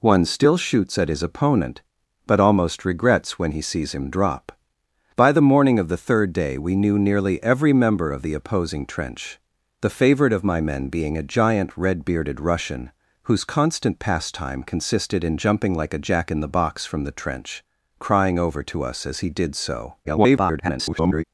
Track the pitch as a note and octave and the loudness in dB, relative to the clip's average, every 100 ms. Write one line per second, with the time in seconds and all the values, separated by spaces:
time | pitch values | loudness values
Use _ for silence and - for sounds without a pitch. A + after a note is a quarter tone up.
0 | A2+ F#2+ E2 - D3 F3 - B2 F#2 - | 6 4 4 4 4 4 0 0 0 -2
1 | D#2+ D2+ E2+ - D3 B2 C2 - _ _ | -2 -2 -4 -2 2 2 0 -8 _ _
2 | _ _ - G#2 G2+ G2+ E2+ - F#2 F2 | _ _ 0 4 6 6 2 -2 -4 0
3 | A#2+ G#2+ - - E2 D2+ - F2 D2 D2 | 2 2 0 -4 -4 -4 -6 -6 -4 -6
4 | C#2 F2+ G2 C2+ - _ _ _ _ _ | -4 0 -2 -2 -12 _ _ _ _ _
5 | _ - B2+ E3 C#3+ C#3 C3+ A#2 E2 F2 | _ 4 6 6 6 6 6 4 0 -4
6 | - A2+ G2+ F2 D2 C2 D#2+ G2 G#2 G#2 | 0 2 2 0 -2 -2 -2 2 2 4
7 | G2+ G2+ G2 F#2 A2+ B2+ D3+ C3+ A2+ G2+ | 2 2 0 0 0 2 4 4 4 2
8 | D#2+ C#2 D#2+ D2+ - G2+ D#2+ D2+ C2+ - | -2 -4 -4 -6 -2 -2 -2 -6 -8 -8
9 | C2+ - - - _ _ _ _ G#2 - | -8 -10 -16 -18 _ _ _ _ -6 2
10 | C3 C#3 C#3 G2+ F#2+ E2 D#2 C#2 C2+ E2+ | 2 4 2 2 0 0 0 -2 -4 -4
11 | D2+ D#2 C#2 A#2 A2 G#2+ F#2+ - F#2 F2 | -2 -4 -4 0 2 2 -2 -2 -2 -2
12 | D2+ E2+ C#2+ C2 D#2 E2+ - C2+ B1 _ | -2 -2 -2 -4 -2 -2 -4 -10 -10 _
13 | _ _ - G#2+ - D#3 D#3 - A2+ F2 | _ _ -2 -2 0 0 0 0 -4 -2
14 | - E2 - - C#2 C2 C2 F2 - A2 | -2 -2 -4 -10 -8 -8 -6 -6 -2 -4
15 | - F#2+ E2+ D#2 G#2 G#2 G2+ E2+ D2+ D#2 | -2 -4 -2 -2 0 0 0 -2 -4 -6
16 | D2 F2 E2 D#2 D2+ F2+ D#2+ - - D#2+ | -2 -2 -2 -4 -2 0 0 -4 -8 -6
17 | C#2+ - - B1+ - - _ _ _ _ | -6 -8 -8 -8 -12 -18 _ _ _ _
18 | - G2+ F#2+ F2 E2+ D2 C#2 E2+ B1 B1+ | 0 2 2 0 -2 -4 -8 -6 -6 -8
19 | C2+ C2+ F2+ D2+ E2 C#2+ - B1+ A1+ - | -10 -6 -6 -4 -4 -4 -6 -8 -10 -12
20 | - D#2+ A2 C3+ F#2+ D#2 F2+ C2+ - E2 | -4 4 4 4 2 0 -2 -4 -4 0
21 | E2+ D#2 D#2+ | 2 0 -2